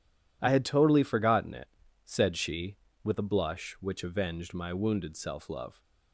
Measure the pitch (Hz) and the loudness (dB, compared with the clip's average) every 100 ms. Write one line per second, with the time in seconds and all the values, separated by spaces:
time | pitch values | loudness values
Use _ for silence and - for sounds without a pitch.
0 | _ _ _ _ 120 135 123 143 156 147 | _ _ _ _ 2 2 2 4 6 6
1 | 135 113 110 110 82 64 - _ _ _ | 4 2 4 4 0 -12 -14 _ _ _
2 | - - 98 85 - 80 92 104 _ _ | -8 2 2 2 -6 -6 -8 -12 _ _
3 | 104 107 104 101 78 95 - - 95 92 | -4 -2 0 0 0 -6 -12 -8 -6 -6
4 | 90 90 90 82 85 90 87 92 107 104 | -6 -4 -4 -4 -8 -8 -6 -2 0 0
5 | 80 78 85 73 - 69 64 - _ _ | -4 -8 -8 -8 -10 -10 -10 -14 _ _
6 | _ | _